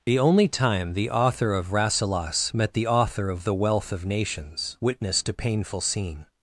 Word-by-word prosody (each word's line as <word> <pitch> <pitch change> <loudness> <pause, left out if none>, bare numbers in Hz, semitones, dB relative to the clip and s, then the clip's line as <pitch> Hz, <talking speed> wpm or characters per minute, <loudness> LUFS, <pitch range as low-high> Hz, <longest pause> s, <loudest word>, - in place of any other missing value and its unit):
The 120 +1 +2
only 175 +10 +6
time 100 - 0
the 100 +5 -2
author 120 -3 +2
of 95 -1 -3
'Rasselas' 100 -5 +1
met 110 -2 0
the 115 0 -1
author 115 -4 +1
of 90 -2 -6
the 105 - 0
'Wealth 105 +1 0
of 95 -4 -6
Nations' 80 -6 -4
witnessed 115 -6 0
a - - -2
painful 105 -5 -4
scene. 90 -6 -3
105 Hz, 175 wpm, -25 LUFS, 90-115 Hz, -, only